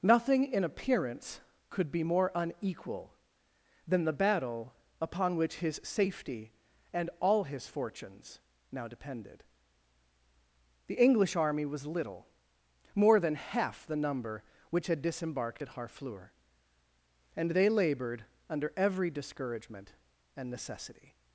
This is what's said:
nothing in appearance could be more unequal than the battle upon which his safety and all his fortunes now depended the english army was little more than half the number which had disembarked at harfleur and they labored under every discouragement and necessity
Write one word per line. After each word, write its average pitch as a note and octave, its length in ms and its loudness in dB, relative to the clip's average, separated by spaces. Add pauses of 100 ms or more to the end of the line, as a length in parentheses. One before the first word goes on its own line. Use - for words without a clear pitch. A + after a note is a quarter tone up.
nothing C4 480 4
in G3 120 2
appearance E3 760 -2 (280)
could D#3+ 220 -2
be E3 120 0
more F3 320 2
unequal E3+ 800 -4 (720)
than F3 200 2
the D#3 80 2
battle C3+ 600 0 (280)
upon F3+ 340 0
which D#3+ 200 2
his D#3+ 280 -4
safety C#3 680 -2 (400)
and F3 160 0 (100)
all G3+ 240 4
his C#3 240 -6
fortunes A2 720 -8 (320)
now B2 160 -6
depended A#2 560 -10 (1400)
the A#3+ 160 4
english A3 320 6
army D3+ 300 2
was C#3+ 200 -6
little B2 420 -6 (680)
more G#3 240 8
than D#3+ 160 2
half D3+ 500 -4
the D#3 120 -4
number B2+ 460 -2 (260)
which E3+ 180 0
had D#3+ 140 0
disembarked C#3+ 640 -4
at C#3+ 80 -6
harfleur A#2 600 -10 (1040)
and E3+ 160 0
they F#3+ 200 6
labored B2+ 560 2 (240)
under D3+ 260 -2
every F#3 340 2
discouragement A#2+ 840 -8 (420)
and B2+ 140 -8
necessity - 680 -12 (180)